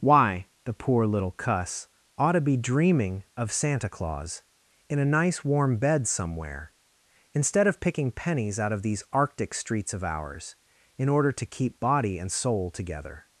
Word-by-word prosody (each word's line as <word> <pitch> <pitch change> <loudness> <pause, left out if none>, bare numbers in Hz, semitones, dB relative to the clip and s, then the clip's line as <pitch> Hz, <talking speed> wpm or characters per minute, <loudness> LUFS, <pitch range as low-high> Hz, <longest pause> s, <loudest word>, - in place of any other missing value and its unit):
Why, 115 -10 +6 0.2
the 120 - -4
poor 120 0 +2
little 105 -3 0
cuss 90 -3 -3 0.3
ought - - +4
to 175 -1 +4
be 140 -2 +2
dreaming 125 - +2
of 120 -3 -3
Santa 140 -7 +1
Claus 80 -4 -7 0.5
in 145 - -1
a 140 - +2
nice 155 +3 +2
warm 140 -3 +3
bed 140 0 +2
somewhere, 80 -6 -4 0.6
instead 200 +8 +4
of 200 - +2
picking 155 -7 -1
pennies 115 -8 -3
out 105 0 0
of 105 - -3
these 105 -1 -3
arctic 145 +1 0
streets 110 -3 -3
of 100 -2 -7
ours, 75 -4 -7 0.4
in 130 - 0
order 145 0 +4
to 120 -1 -6
keep 125 0 -4
body 110 -10 +2
and 95 +2 -7
soul 100 -6 0
together." - - -10
120 Hz, 165 wpm, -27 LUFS, 95-145 Hz, 0.6 s, Why